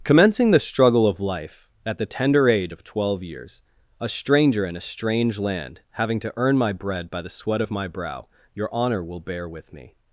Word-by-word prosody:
Commencing 210 - +7
the 165 -6 +8
struggle 120 -5 +4
of 100 -2 +1
life 95 -2 -7 0.2
at - - -5
the - - -3
tender 135 0 +3
age 95 -7 +1
of 85 - -16
twelve 100 -3 -3
years, 85 -3 -13 0.4
a - - -5
stranger 140 -8 +3
in 85 -1 -8
a - - -10
strange 115 +2 -2
land, 100 -3 -5
having 115 0 -2
to 110 0 -7
earn 130 +3 +3
my 115 -5 +1
bread 95 -2 -6
by 90 -1 -7
the - - -12
sweat 110 +1 -3
of 110 - -2
my 100 -2 -4
brow, 85 - -9 0.3
your 105 +1 -4
Honor 120 -5 -1
will 90 +1 -10
bear 85 0 -8
with 80 -1 -15
me. - - -20
105 Hz, 205 wpm, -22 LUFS, 95-120 Hz, 0.4 s, the